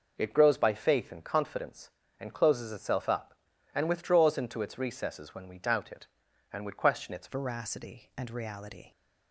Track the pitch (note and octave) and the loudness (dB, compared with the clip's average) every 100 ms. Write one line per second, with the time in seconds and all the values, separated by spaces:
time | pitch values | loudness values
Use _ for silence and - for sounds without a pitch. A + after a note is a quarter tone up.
0 | _ - A2 - D3+ B2+ A2+ G#2 - C#3 | _ -4 0 6 6 6 2 2 2 2
1 | - E2+ - D#3 C#3+ - D2+ - - _ | 0 -14 0 0 0 -6 -8 -12 -20 _
2 | _ _ G#2 - D#3+ B2 A#2 G#2+ - G2 | _ _ -14 4 4 4 -2 -8 -2 -2
3 | - F#2+ - _ _ _ _ C#3 D#3+ E3+ | 0 -2 -2 _ _ _ _ -4 -2 -2
4 | - F3 D#3 D3 A#2+ A#2+ G2+ - C3 - | 4 6 6 2 -6 -4 -6 -4 -6 -4
5 | F#2+ - D#2 F#2+ F#2 F#2 A#2+ A2+ - - | -8 -6 -14 -14 -14 -6 0 0 -2 -18
6 | - _ _ _ _ G#2 G#2 - C#3+ C3+ | -18 _ _ _ _ -8 -8 2 2 2
7 | - F2+ - C3+ C3+ A#2+ A2 - G#2 G#2 | -10 -10 -8 -6 -6 -6 -8 -10 -12 -16
8 | _ - A#2+ A#2+ A2 G2+ G#2 - - _ | _ -10 -8 -6 -8 -10 -12 -14 -18 _
9 | _ _ _ | _ _ _